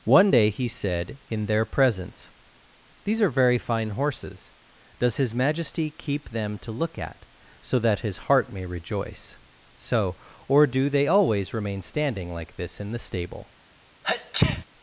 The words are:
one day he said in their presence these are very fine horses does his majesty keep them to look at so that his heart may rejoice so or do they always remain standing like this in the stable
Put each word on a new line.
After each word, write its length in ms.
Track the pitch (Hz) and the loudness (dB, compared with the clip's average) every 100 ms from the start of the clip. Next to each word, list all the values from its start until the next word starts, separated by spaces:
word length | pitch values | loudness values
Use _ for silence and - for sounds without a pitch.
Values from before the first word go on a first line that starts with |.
one 280 | - 143 202 | 6 6 6
day 200 | 135 107 | 6 4
he 180 | 104 123 | 2 -2
said 520 | - 98 87 90 127 - | -2 -2 -2 -4 -10 -6
in 180 | 107 104 | -4 0
their 180 | 107 | 0
presence 680 | 110 - 131 92 87 - - - - - _ - - - | 0 2 2 2 -8 -12 -16 -18 -20 -20 _ -20 -20 -8
these 180 | - 220 | -4 2
are 80 | 196 | 2
very 280 | 127 127 123 | 4 4 4
fine 340 | - 113 110 | 0 -2 -2
horses 600 | 104 143 - 82 85 - - _ - - - | -2 -2 -2 -10 -10 -16 -18 _ -20 -20 0
does 180 | 123 - | 0 2
his 180 | 127 | 0
majesty 560 | 117 135 156 165 - 156 | 2 0 0 -4 -4 -4
keep 380 | - - 143 - | -4 -4 -4 -4
them 280 | 113 107 104 | -4 -4 -4
to 120 | - | -6
look 260 | 110 165 - | -4 -4 -4
at 280 | 80 - - - - - | -10 -10 -20 -20 -20 -14
so 180 | - 127 | -2 2
that 220 | 110 104 | 2 2
his 160 | 110 92 - | -2 -6 2
heart 220 | 139 113 | 2 2
may 140 | 98 | -8
rejoice 720 | 90 87 - 104 - 98 - - - - - - | -6 -6 -4 -4 -4 -8 -12 -14 -20 -20 -20 -10
so 380 | - 117 95 87 - - - | -2 0 0 -4 -18 -20 2
or 200 | 139 147 | 4 6
do 220 | 131 139 | 4 2
they 180 | 139 143 | 2 4
always 460 | 190 151 104 95 | 4 4 2 0
remain 280 | 117 101 98 | -4 -4 -4
standing 520 | - 151 151 98 87 | -4 -2 -2 -2 -6
like 240 | 85 82 - | -6 -8 -8
this 220 | 90 - | -8 -6
in 120 | 101 | -6
the 80 | 117 | -4
stable 500 | - 92 87 - - - - _ _ _ - 240 - - - - - _ | -4 -4 -4 -8 -14 -20 -20 _ _ _ -4 -4 -2 2 2 0 -10 _